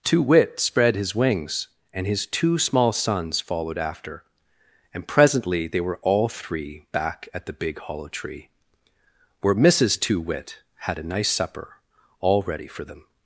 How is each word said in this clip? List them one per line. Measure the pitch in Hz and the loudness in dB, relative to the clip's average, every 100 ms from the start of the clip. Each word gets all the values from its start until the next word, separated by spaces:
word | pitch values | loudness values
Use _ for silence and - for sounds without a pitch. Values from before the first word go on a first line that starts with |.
Too | - 170 | 2 2
Wit | 127 160 - - | 6 6 6 -2
spread | - - 120 | -2 4 4
his | 101 95 | 2 -4
wings, | 104 131 98 76 - - _ _ | 0 0 0 -4 -8 -10 _ _
and | 92 95 | -6 -2
his | 101 | -4
two | - - 165 170 | -4 -2 0 0
small | - 131 120 | 2 2 2
sons | - - 98 82 - | 0 -2 -2 -2 -6
followed | - 85 82 80 | -4 -4 -4 -4
after, | 78 78 - 76 _ _ _ _ _ _ _ | -6 -8 -14 -16 _ _ _ _ _ _ _
and | - - | -12 0
presently | - 143 131 90 87 82 | 6 6 6 -2 -2 -2
they | 90 | -4
were | 90 87 | -4 -2
all | - 101 117 | 0 2 0
three | - - 82 73 76 _ | -4 -8 -6 -6 -12 _
back | 80 78 - - | -4 -4 -6 -12
at | 90 | -12
the | - | -12
big | 73 82 76 | -8 -8 -8
hollow | - 76 73 | -12 -12 -10
tree, | - - 73 - _ _ _ _ _ _ _ _ _ | -10 -10 -12 -16 _ _ _ _ _ _ _ _ _
where | 98 | 0
Missus | 101 160 - 113 - | 6 6 6 2 0
Too | - 95 | 0 -2
wit | 82 71 - - _ _ | -2 -6 -8 -20 _ _
had | - 85 | -8 -6
a | |
nice | 80 95 104 | -4 -4 -2
supper | - 87 - - - _ _ _ _ | -2 -4 -6 -18 -20 _ _ _ _
all | 92 101 | 2 2
ready | 92 78 69 | 2 -8 -10
for | - | -12
them. | 73 73 _ _ | -12 -14 _ _